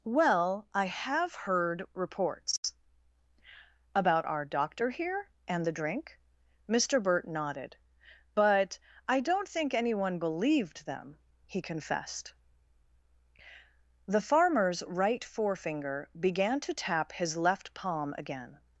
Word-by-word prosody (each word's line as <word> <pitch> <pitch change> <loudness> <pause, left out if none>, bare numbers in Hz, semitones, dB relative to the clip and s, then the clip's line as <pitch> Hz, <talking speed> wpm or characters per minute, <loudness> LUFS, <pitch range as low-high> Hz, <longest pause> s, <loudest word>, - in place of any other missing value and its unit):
"Well, 210 - +4
I 195 -1 +2
have 305 - -1
heard 175 -1 0
reports." 180 -2 -1 1.4
"About 180 -5 +4
our 150 -1 -2
doctor 155 - -1
here 360 +9 -4 0.2
and 175 -1 -1
the 165 - +1
drink?" 165 - -5 0.5
Mister 235 +5 +4
Burt 180 -5 +2
nodded. 150 -4 -5 0.6
"But 200 -2 +5 0.3
I 255 +2 +4
don't 365 +8 +1
think 310 -7 -1
anyone 205 -6 +1
believed 170 - +1
them," 145 +1 -10 0.3
he 190 - -5
confessed. 160 -5 -5 1.7
The 215 +2 +3
farmer's 215 - +4
right 200 +7 +1
forefinger 155 - -3
began 195 - +2
to 350 - -3
tap 170 - -1
his 170 -2 -2
left 180 +3 +1
palm 150 -6 -4
again. 140 -6 -10
190 Hz, 110 wpm, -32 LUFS, 165-240 Hz, 1.7 s, But